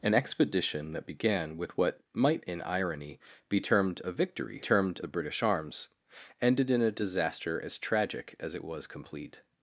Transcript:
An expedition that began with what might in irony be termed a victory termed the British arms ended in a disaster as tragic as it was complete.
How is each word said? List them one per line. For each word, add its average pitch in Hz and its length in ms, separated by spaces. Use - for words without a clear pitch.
An 104 120
expedition 95 760
that - 120
began 82 520
with 85 200
what 90 240
might 139 320
in 87 180
irony 80 560
be 101 120
termed 98 420
a 90 80
victory 110 520
termed 95 400
the 85 80
British 76 340
arms 82 460
ended 127 300
in 120 100
a 113 100
disaster 90 720
as - 180
tragic - 600
as 80 160
it - 100
was 80 220
complete. 73 560